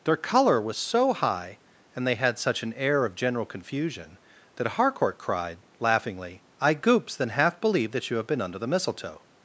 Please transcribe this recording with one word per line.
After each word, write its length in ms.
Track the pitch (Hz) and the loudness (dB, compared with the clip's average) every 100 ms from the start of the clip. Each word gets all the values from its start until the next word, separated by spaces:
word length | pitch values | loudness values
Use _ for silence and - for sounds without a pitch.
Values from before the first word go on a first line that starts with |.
Their 140 | - 156 | 0 0
color 420 | - 240 269 123 | 2 4 4 2
was 200 | 107 - | 0 -6
so 340 | - 233 262 | 0 2 2
high, 460 | 220 127 92 90 104 _ _ _ | 2 0 -2 -6 -16 _ _ _
and 120 | - 127 | -4 -2
they 80 | |
had 240 | 113 127 117 | 2 0 0
such 240 | 135 117 | -2 -2
an 100 | 113 | -4
air 340 | 110 135 143 | -2 0 2
of 100 | 117 | 0
general 300 | 90 127 120 | 0 -2 -2
confusion, 720 | 107 104 - 139 160 110 78 87 _ - _ | -6 -10 -8 -6 -6 -8 -16 -20 _ -20 _
that 120 | - 117 | -4 -4
Harcourt 520 | - 262 269 107 - | 2 0 2 -2 0
cried, 400 | - 92 85 85 _ _ | -4 -2 -2 -10 _ _
laughingly, 640 | 117 113 117 92 90 90 _ _ | 2 2 0 -8 -12 -14 _ _
"I 140 | 147 | 2
goops 420 | 151 226 240 - - | 4 4 4 2 -4
than 140 | 120 | -2
half 320 | 117 160 - | 2 2 2
believe 300 | 220 185 110 | 0 2 0
that 180 | 120 - | -2 -2
you 80 | 117 | -4
have 80 | 110 | -2
been 160 | 143 | -2
under 160 | 92 92 | -2 -4
the 100 | 117 | -2
mistletoe." 560 | 180 - 101 87 78 _ _ | -2 -2 -6 -10 -14 _ _